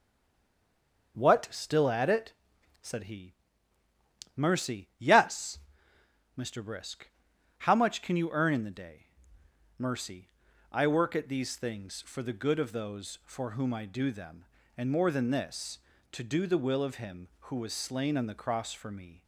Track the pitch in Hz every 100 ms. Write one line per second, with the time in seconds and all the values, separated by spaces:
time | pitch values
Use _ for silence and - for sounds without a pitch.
0 | _ _ _ _ _ _ _ _ _ _
1 | _ 113 135 233 - - - 151 139 117
2 | 139 220 - _ _ _ _ _ - 117
3 | 98 104 90 _ _ _ _ _ _ _
4 | _ _ - - 151 185 - 107 90 _
5 | 123 214 - - - - - _ _ _
6 | _ _ _ - 123 120 104 101 - -
7 | - _ _ _ _ _ - 214 233 -
8 | - 175 165 147 160 139 104 92 85 76
9 | _ _ - - - _ _ - 127 120
10 | - 92 - _ _ _ _ 120 147 156
11 | 170 165 131 135 123 - 120 107 95 -
12 | - - 123 104 135 156 131 113 107 101
13 | 98 - - - 123 110 131 113 104 101
14 | 135 104 85 85 90 _ _ - 123 151
15 | 180 139 120 135 87 - - - _ _
16 | _ - 117 151 190 175 127 135 139 123
17 | 107 90 90 _ - 131 113 - - 131
18 | 143 147 113 101 - 113 110 - 107 98
19 | 90 82